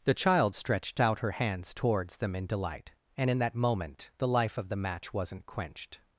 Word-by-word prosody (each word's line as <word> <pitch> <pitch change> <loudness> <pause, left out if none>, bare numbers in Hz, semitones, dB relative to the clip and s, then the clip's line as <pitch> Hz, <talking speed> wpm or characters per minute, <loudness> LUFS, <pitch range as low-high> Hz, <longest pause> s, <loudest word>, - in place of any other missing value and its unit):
The 135 - +5
child 175 - +5
stretched - - -1
out 110 -3 +5
her 115 - -1
hands 95 -2 -2
towards 100 -7 0
them 105 -5 -2
in 95 0 -5
delight, 100 -1 -4 0.2
and 130 -1 +2
in 125 0 +3
that 120 -1 +1
moment 115 - -1
the 130 - +1
life 120 -3 +2
of 105 -6 -5
the 100 - -3
match 95 -2 -5
wasn't 95 -1 -4
quenched. - - -9
105 Hz, 205 wpm, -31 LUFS, 95-120 Hz, 0.2 s, The